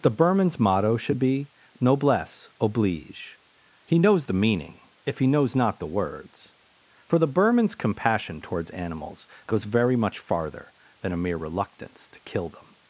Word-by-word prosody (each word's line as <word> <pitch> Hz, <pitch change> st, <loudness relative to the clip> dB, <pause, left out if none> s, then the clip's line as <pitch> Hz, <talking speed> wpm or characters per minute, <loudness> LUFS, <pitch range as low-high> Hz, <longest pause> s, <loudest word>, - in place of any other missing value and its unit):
The -, -, +4 dB
Burman's 175 Hz, -, +3 dB
motto 105 Hz, +1 st, +3 dB
should 130 Hz, +4 st, -2 dB
be 135 Hz, +2 st, 0 dB, 0.3 s
Noblesse 140 Hz, +2 st, +2 dB
oblige; 105 Hz, -7 st, -2 dB, 0.5 s
he 165 Hz, -, +3 dB
knows 190 Hz, -5 st, +5 dB
the 95 Hz, +1 st, -1 dB
meaning, 105 Hz, -9 st, 0 dB, 0.3 s
if -, -, -4 dB
he 130 Hz, -, +3 dB
knows 140 Hz, -2 st, +3 dB
not 120 Hz, -5 st, +1 dB
the -, -, -6 dB
words. -, -, -7 dB, 0.5 s
For 170 Hz, -, +4 dB
the 165 Hz, -, +4 dB
Burman's 210 Hz, -, +3 dB
compassion 105 Hz, -6 st, -1 dB
towards 85 Hz, 0 st, -6 dB
animals 85 Hz, -4 st, -9 dB, 0.2 s
goes 110 Hz, -1 st, 0 dB
very 120 Hz, +3 st, +2 dB
much 105 Hz, -5 st, -1 dB
farther 80 Hz, -4 st, -5 dB, 0.3 s
than 95 Hz, -, -3 dB
a 85 Hz, -, -3 dB
mere 85 Hz, -1 st, -2 dB
reluctance 80 Hz, +5 st, -7 dB
to -, -, -20 dB
kill -, -, -6 dB
them. -, -, -24 dB
115 Hz, 160 wpm, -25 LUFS, 95-140 Hz, 0.5 s, knows